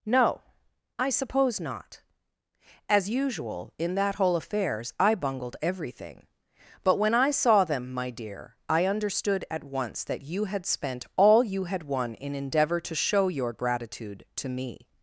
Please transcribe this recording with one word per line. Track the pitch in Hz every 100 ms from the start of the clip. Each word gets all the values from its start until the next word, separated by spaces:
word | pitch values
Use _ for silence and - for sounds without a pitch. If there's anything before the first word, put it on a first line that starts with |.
"No, | - 254 208 - _ _ _ _ _ -
I | 269
suppose | - 262 269 262 220
not: | 156 110 - - _ _ _ _ _ _ _ - -
as | 208 185
usual, | 247 277 185 117 90 95 -
in | 170
that | 190 202
whole | 196 185
affairs | 170 - 208 170 110 117 -
I | 196
bungled | 214 139 135 123 -
everything. | 165 190 139 - 85 - _ _ _ _ - -
But | 190 175
when | 214
I | 233 277
saw | 277 254 214
them, | 170 135 127
my | 127 127
dear, | 117 110 92 - _ -
I | 160
understood | 185 208 208 - 202 190 -
at | 160
once | 143 135 117 -
that | - 131
you | 139 180
had | 202 196
spent | - - 139 123 - -
all | 202 220
you | 240 190
had | 175 185
won | 147 135 120
in | 113 143
endeavor | 143 139 151 151 170
to | -
show | 160 - 202 190
your | 151 120
gratitude | 113 120 123 117 - 107 101 - -
to | 131
me. | 127 131 92 - _